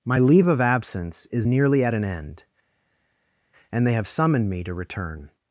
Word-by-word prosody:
My 130 +2 0
leave 160 +9 +6
of 155 -7 +2
absence 100 -9 -2
is 115 0 -4
nearly 135 +3 +2
at 120 -1 0
an 105 -1 -2
end, 80 -6 -10 1.3
and 120 +2 0
they 120 - +2
have 110 -3 -2
summoned 135 -1 +1
me 90 -2 -6
to 90 - -9
return." 85 -5 -10
115 Hz, 175 wpm, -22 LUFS, 90-130 Hz, 1.3 s, leave